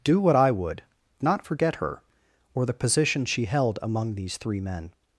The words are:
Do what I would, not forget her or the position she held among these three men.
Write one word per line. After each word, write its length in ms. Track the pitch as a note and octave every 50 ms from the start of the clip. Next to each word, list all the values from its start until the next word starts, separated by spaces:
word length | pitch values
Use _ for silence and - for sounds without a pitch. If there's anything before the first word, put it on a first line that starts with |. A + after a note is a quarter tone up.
| _
Do 160 | C#3+ D#3+ G3
what 160 | G3 F3 C#3+
I 160 | C3 C3+ C3+
would, 320 | A#2+ F#2+ F2+ E2 D#2 - - _ _ _ _ _ _ _
not 240 | - D3+ F#3+ G#3 -
forget 320 | - D#3+ C#3+ D#3+ E3 D#3
her 240 | - - D2 C#2+ - _ _ _ _ _ _ _ _ _ _ _
or 120 | B2+ B2+
the 80 | A#2+ A#2+
position 520 | _ - A#2+ - D#3 D#3 C#3 - C#3+ B2+
she 200 | - - - A#2
held 340 | F#2+ C3+ C#3+ C3 A#2 G2+ - -
among 320 | A2+ A2+ A2+ A2+ A2+ G#2
these 220 | G2+ F#2+ F2+ -
three 240 | - - A2+ G#2 G2
men. 300 | F#2+ F#2+ F#2 E2+ E2 D#2+ _ _ _ _ _